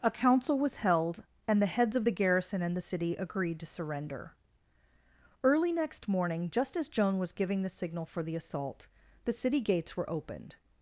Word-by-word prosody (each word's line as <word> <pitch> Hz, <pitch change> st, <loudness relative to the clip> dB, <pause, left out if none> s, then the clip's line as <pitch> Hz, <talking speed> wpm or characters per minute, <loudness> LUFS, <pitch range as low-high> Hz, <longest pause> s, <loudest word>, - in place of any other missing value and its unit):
A 230 Hz, -, +6 dB
council 255 Hz, +5 st, +4 dB
was 285 Hz, -1 st, 0 dB
held, 170 Hz, -3 st, +2 dB, 0.2 s
and 215 Hz, -1 st, +5 dB
the 205 Hz, -, +5 dB
heads 235 Hz, +5 st, +2 dB
of 240 Hz, -3 st, +2 dB
the 235 Hz, -, +5 dB
garrison 185 Hz, -1 st, +2 dB
and 175 Hz, 0 st, -1 dB
the 180 Hz, -, -2 dB
city 170 Hz, -1 st, -3 dB
agreed 185 Hz, -4 st, -3 dB
to 165 Hz, -, -9 dB
surrender. 150 Hz, -4 st, -7 dB, 1.1 s
Early 315 Hz, +6 st, +5 dB
next 315 Hz, -7 st, -3 dB
morning, 175 Hz, -3 st, 0 dB
just 260 Hz, +6 st, 0 dB
as 320 Hz, -5 st, -1 dB
Joan 195 Hz, -3 st, +2 dB
was 180 Hz, -2 st, -1 dB
giving 195 Hz, 0 st, -1 dB
the 190 Hz, -, -2 dB
signal 170 Hz, -2 st, -5 dB
for 170 Hz, -, -5 dB
the 165 Hz, 0 st, -5 dB
assault, 140 Hz, -4 st, -6 dB, 0.4 s
the 235 Hz, -, +1 dB
city 255 Hz, +5 st, +2 dB
gates 180 Hz, -8 st, 0 dB
were 175 Hz, -, -3 dB
opened. 160 Hz, -1 st, -7 dB
190 Hz, 190 wpm, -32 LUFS, 170-235 Hz, 1.1 s, A